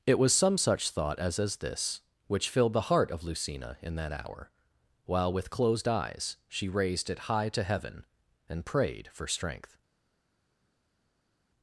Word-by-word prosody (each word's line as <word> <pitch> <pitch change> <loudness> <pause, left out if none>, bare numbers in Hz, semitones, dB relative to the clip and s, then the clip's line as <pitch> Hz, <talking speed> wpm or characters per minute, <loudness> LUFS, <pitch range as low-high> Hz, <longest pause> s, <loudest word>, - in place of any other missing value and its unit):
It 130 - +7
was 130 -1 +7
some 190 0 +7
such - - +3
thought 75 0 -3
as 90 -1 -1
as 105 -1 0
this - - -3 0.3
which 100 -1 +1
filled 120 -3 +4
the 115 - 0
heart 170 -1 +5
of 85 0 -7
Lucina 75 -5 -5
in 80 0 -7
that 80 -1 -5
hour; 70 -4 -10 0.6
while, 90 0 +1
with 95 0 -3
closed 115 -3 +2
eyes, 115 -3 -1
she 100 - -3
raised 90 -3 0
it - - -6
high 110 -1 +1
to 110 0 -1
heaven, 95 0 -4 0.4
and 85 +1 -7
prayed - - -1
for - - -10
strength. - - -4
95 Hz, 160 wpm, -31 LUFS, 85-115 Hz, 0.6 s, It